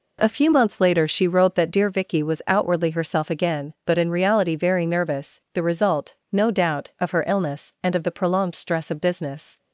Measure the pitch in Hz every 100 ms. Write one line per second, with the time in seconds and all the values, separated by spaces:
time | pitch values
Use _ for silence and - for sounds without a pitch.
0 | _ - 220 - 302 294 226 - 180 175
1 | 156 - 180 185 185 - 165 196 202 190
2 | 185 160 151 160 - 190 190 170 165 165
3 | 160 160 156 156 175 151 143 - - 165
4 | 170 175 190 214 175 160 175 185 165 170
5 | 170 139 147 - _ - 170 170 208 151
6 | - _ _ 196 220 196 170 147 - _
7 | 175 170 - 196 160 139 - _ 180 175
8 | 165 - 180 190 185 - - 165 - 156
9 | 180 175 147 139 - - _